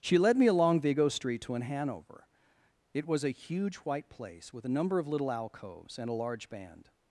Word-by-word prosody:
She 180 - +5
led 215 +7 +6
me 260 -2 +7
along 170 -5 +6
Vigo 145 0 +4
Street 120 -4 -3
to 125 - -6
an 120 - -3
Hanover. 135 - -7 0.7
It 150 +3 -4
was 155 -3 0
a 145 - +1
huge 185 +8 -5
white 145 -3 -5
place, 85 -9 -14
with 120 0 -14
a - - -5
number 175 +8 +1
of 165 - -4
little 145 -3 -1
alcoves 115 -2 -9
and 115 - -6
a - - -3
large 115 -1 -5
band. 90 -4 -16
140 Hz, 210 wpm, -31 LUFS, 120-165 Hz, 0.7 s, me